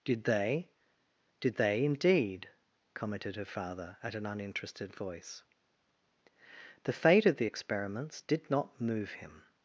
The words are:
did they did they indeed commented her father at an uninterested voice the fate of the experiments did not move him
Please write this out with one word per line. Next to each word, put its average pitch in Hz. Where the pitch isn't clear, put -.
did 113
they 117
did 117
they 110
indeed 143
commented 104
her 104
father 90
at 113
an 107
uninterested 101
voice 90
the 123
fate 196
of 156
the 117
experiments 107
did -
not -
move 113
him 80